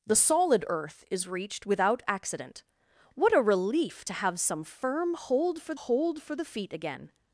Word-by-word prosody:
The 215 - +3
solid 320 - +6
earth 160 -3 -5
is 185 -1 -2
reached 185 +2 -7
without 200 +4 +2
accident. 200 -2 -5 0.5
What 440 +2 +5
a - - +8
relief 210 - +1
to 200 - -5
have 185 -3 -2
some 165 -3 +1
firm 310 - -3
hold 320 +4 -1
for 315 - -7
hold 305 +3 -1
for 300 - -8
the 335 - -4
feet 210 - -8
again! 160 -4 -8
215 Hz, 170 wpm, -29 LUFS, 185-315 Hz, 0.5 s, a